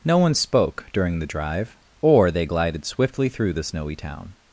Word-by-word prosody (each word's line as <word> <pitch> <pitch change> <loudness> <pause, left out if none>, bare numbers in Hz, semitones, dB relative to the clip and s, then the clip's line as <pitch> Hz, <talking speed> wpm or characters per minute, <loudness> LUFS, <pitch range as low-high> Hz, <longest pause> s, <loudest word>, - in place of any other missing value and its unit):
No 165 +2 +3
one 175 -3 +5
spoke - - +1
during 90 -5 -1
the 80 - -6
drive, 75 +10 -6 0.2
or 150 - +6
they 85 -2 -2
glided 85 -1 -2
swiftly 130 +1 0
through 110 -7 -2
the 80 -1 -5
snowy 75 -1 -7
town. - - -13
90 Hz, 185 wpm, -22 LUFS, 80-130 Hz, 0.2 s, or